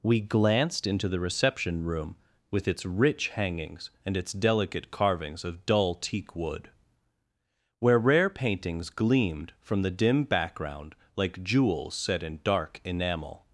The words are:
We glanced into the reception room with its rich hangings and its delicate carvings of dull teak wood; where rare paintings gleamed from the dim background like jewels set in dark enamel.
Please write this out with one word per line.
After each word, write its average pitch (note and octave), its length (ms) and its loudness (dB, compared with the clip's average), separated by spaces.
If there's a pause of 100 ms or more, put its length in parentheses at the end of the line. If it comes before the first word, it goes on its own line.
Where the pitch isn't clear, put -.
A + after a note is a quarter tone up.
We A2+ 160 4
glanced G#2+ 680 2
into G2 200 0
the F2+ 120 0
reception F2+ 680 0
room D#2+ 300 -4 (340)
with G2+ 180 -2
its F#2 180 -2
rich A2+ 440 0
hangings E2 640 -6 (140)
and F#2+ 120 0
its F2 160 -4
delicate G2+ 580 0
carvings E2+ 540 -2
of F2 200 -8
dull G2 300 4
teak - 400 -8
wood; E2 340 -6 (1080)
where A#2+ 200 6
rare D3+ 300 4
paintings F2+ 640 -4
gleamed A2 680 0
from G2 220 -2
the F#2+ 80 0
dim A2+ 340 2
background D#2 720 -4 (200)
like F#2 280 -2
jewels F2+ 520 0
set F2 280 -4
in D#2+ 200 -8
dark F#2+ 400 -2
enamel. F2 680 -4